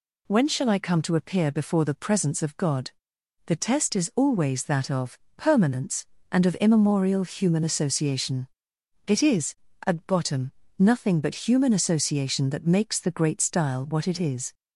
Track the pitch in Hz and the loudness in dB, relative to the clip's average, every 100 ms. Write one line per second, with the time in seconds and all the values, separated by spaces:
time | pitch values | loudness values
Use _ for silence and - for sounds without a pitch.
0 | _ _ _ 208 294 - 262 196 - 170 | _ _ _ 2 2 0 0 0 2 0
1 | 156 165 - 190 151 147 - 170 151 143 | 2 -2 0 0 0 -2 0 0 0 -2
2 | - 208 147 - 156 - 175 135 139 _ | -2 0 0 -2 -6 -2 -2 -2 -6 _
3 | _ _ _ _ - 165 - 285 - 202 | _ _ _ _ -6 -4 0 -2 0 -2
4 | 170 - 277 220 139 131 - 139 135 131 | -2 0 0 2 0 -2 -2 -2 -2 -4
5 | 127 - _ - 311 294 156 127 131 - | -4 -12 _ -4 2 4 4 0 -6 -8
6 | - - _ 185 180 170 208 220 208 202 | -10 -20 _ 2 2 2 4 4 4 2
7 | 190 196 185 - 185 160 160 - 147 - | 0 0 -4 -2 0 0 0 -2 -2 0
8 | 147 131 - 127 127 _ _ _ _ _ | -2 -2 -4 -6 -6 _ _ _ _ _
9 | - 208 302 202 - - - _ - 170 | -2 2 2 2 -2 -10 -20 _ -2 -2
10 | - 185 - 135 127 - - - 190 240 | -2 -2 0 -4 -4 -10 -20 2 4 4
11 | 214 170 147 - - 254 269 196 - 160 | 0 0 0 -4 0 2 2 2 0 -2
12 | - 147 135 - 135 143 165 185 226 - | 0 -2 -2 -2 -2 0 2 2 0 -4
13 | 180 - 160 - - 185 147 131 143 156 | -4 0 -2 0 -2 0 0 -2 -2 -2
14 | 190 175 165 127 - _ _ | -2 -2 -2 -4 -8 _ _